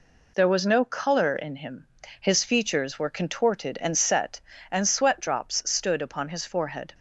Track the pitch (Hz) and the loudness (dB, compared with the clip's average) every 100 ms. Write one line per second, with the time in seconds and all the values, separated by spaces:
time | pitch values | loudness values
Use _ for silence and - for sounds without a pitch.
0 | _ _ _ - 185 190 196 226 247 - | _ _ _ 2 4 4 4 4 2 -2
1 | 277 277 156 135 151 135 143 120 - _ | 2 2 2 0 -6 -8 -10 -12 -18 _
2 | - - - 185 - 240 214 156 135 - | -20 -4 0 2 2 0 2 0 -2 -4
3 | 151 - 170 - 233 202 139 120 165 160 | -4 -2 -4 2 2 2 -6 -4 -2 0
4 | - 170 82 - - - - 190 202 - | 2 2 0 -10 -20 -20 -4 -2 0 2
5 | 269 - - 127 - - - - 196 156 | 2 2 -2 -2 -2 -4 -2 -2 0 -2
6 | 143 151 143 170 - 180 147 143 131 - | -2 -6 -6 -6 -4 -4 -2 -6 -10 -14